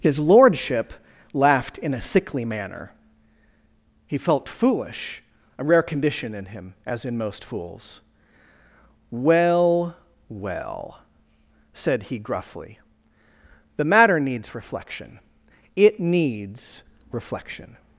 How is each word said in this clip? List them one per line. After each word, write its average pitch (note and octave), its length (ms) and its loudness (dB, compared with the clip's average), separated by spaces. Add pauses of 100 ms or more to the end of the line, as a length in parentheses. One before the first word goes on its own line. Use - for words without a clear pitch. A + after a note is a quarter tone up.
His D3 180 2
lordship D#3 720 4 (380)
laughed C#3 460 2
in C#3+ 160 -4
a A#2+ 80 -4
sickly - 420 -2
manner. G2 480 -8 (1160)
He D3 100 -4
felt C#3+ 320 0
foolish - 760 -2 (340)
a C3+ 60 -8
rare D#3+ 200 6
condition C#3 500 -2
in G2 140 -10
him, F#2 260 -14 (140)
as B2 180 -6
in A#2+ 140 -4
most G#2+ 260 -6
fools. F2+ 560 -10 (1080)
"Well, E3+ 840 2 (320)
well," E2 760 -10 (680)
said B2+ 320 -2
he B2 140 -8
gruffly. G2 600 -10 (1000)
"The D3 80 0
matter G3 340 6
needs B2+ 360 -4
reflection. - 640 -12 (560)
It G#3 240 4
needs B2+ 840 -2 (280)
reflection." - 640 -10 (240)